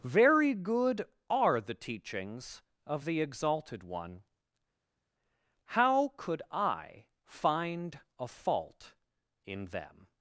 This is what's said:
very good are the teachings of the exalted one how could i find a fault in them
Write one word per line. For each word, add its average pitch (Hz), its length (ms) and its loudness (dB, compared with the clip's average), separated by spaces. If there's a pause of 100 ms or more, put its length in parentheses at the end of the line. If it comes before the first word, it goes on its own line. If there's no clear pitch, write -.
very 269 520 6
good 220 520 0 (220)
are 190 320 4
the 110 140 -6
teachings 107 880 -10 (240)
of 147 180 -4
the 160 160 -2
exalted 151 640 -2
one 87 400 -10 (1400)
how 269 520 4
could 165 340 -4
i 104 560 -4 (180)
find 170 760 -2 (200)
a 123 80 -6
fault - 680 -4 (520)
in 98 200 -8
them 90 420 -12 (140)